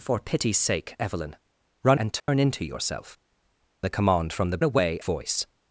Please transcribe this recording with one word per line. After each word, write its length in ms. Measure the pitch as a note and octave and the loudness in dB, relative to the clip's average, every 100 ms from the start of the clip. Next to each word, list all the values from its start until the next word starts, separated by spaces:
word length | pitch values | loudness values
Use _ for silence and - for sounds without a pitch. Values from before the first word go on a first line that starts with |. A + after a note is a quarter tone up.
"For 180 | - A#2+ | -2 -4
pity's 380 | - D#3 A#2 G2 | -2 -2 0 0
sake, 380 | - F2+ - - | 0 -2 -4 -8
Evelyn, 360 | G#2 F2 D2+ - _ _ _ _ | -6 -4 -6 -10 _ _ _ _
run 160 | C3 C3+ | 4 4
and 160 | G#2+ | 2
turn 260 | - - C#3 | -2 0 2
into 240 | C#3 - | 2 0
yourself!" 560 | D#2+ B1 - - - - _ _ _ _ _ _ | -6 -6 -6 -6 -10 -20 _ _ _ _ _ _
the 80 | F#2 | -4
command 420 | - G2+ F2 E2 | 2 4 4 2
from 200 | - F2+ | -2 -2
the 80 | F2 | 0
away 360 | D3+ A2+ F2 E2 | 2 2 2 -2
voice. 440 | - D#2 - - - _ _ | -4 -4 -4 -6 -8 _ _